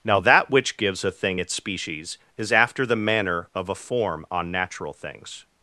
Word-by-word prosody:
Now 100 -3 +3
that 95 - +7
which 135 -2 +2
gives 100 -4 -2
a - - 0
thing 90 -1 -2
its 90 0 -3
species, 85 -4 -6 0.2
is 110 0 -5
after 125 +2 +4
the 120 0 +1
manner 105 -5 -1
of 95 +1 -6
a - - -3
form 80 -10 -4
on 85 -1 -4
natural 90 0 -4
things. - - -14
95 Hz, 190 wpm, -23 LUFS, 90-110 Hz, 0.2 s, that